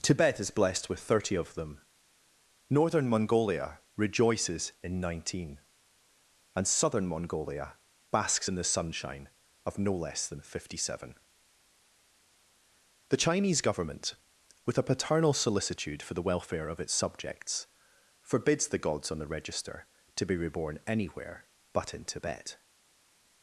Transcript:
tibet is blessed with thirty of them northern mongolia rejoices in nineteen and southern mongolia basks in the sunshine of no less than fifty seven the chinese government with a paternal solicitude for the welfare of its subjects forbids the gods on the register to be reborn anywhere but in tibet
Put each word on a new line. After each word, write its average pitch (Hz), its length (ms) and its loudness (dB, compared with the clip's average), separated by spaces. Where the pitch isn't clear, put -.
tibet 151 380 4
is 101 100 -4
blessed 92 400 2
with 90 100 -2
thirty 104 360 2
of 85 180 -2
them 76 280 -8
northern 151 360 6
mongolia 107 760 2
rejoices 107 760 2
in 90 180 -2
nineteen 85 600 -4
and 95 120 2
southern 127 380 2
mongolia 78 720 -4
basks - 400 2
in 95 80 0
the 87 80 -2
sunshine 73 640 -4
of - 120 -4
no 101 160 2
less 80 360 -4
than 71 100 -10
fifty - 380 -10
seven - 380 -6
the 135 80 4
chinese 180 440 2
government 87 540 -2
with - 120 0
a 131 60 4
paternal 151 500 4
solicitude 92 680 -2
for - 120 -10
the 87 140 -2
welfare 87 420 -2
of 82 100 -6
its 76 140 -4
subjects - 720 -4
forbids - 480 2
the 95 100 0
gods 76 320 -2
on 78 80 -4
the 76 80 -6
register - 640 -8
to 104 100 0
be 92 120 2
reborn 80 500 -2
anywhere 107 640 -4
but - 200 0
in 78 120 -10
tibet - 540 -8